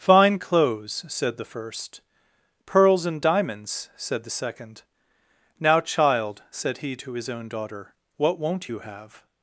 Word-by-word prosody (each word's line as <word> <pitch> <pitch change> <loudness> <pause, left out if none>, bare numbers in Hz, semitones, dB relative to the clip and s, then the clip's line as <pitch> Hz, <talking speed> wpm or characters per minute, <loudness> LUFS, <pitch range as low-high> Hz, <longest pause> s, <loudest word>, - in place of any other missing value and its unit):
"Fine 195 +1 +8
clothes," 120 - +1
said - - -3
the - - -8
first: 115 -1 -10 0.6
"Pearls 190 -2 +6
and 160 -3 -4
diamonds," 160 - 0
said - - -5
the - - -11
second. 110 -2 -7 0.8
"Now, 160 +1 +6
child," 135 -11 +1
said 130 - -4
he 140 -3 -6
to 130 0 -11
his 120 0 -6
own 115 -2 -8
daughter, 110 -3 -9 0.2
"what 160 +4 +1
won't 165 -1 -4
you 115 -2 -6
have?" 105 0 -16
130 Hz, 145 wpm, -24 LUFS, 110-170 Hz, 0.8 s, Fine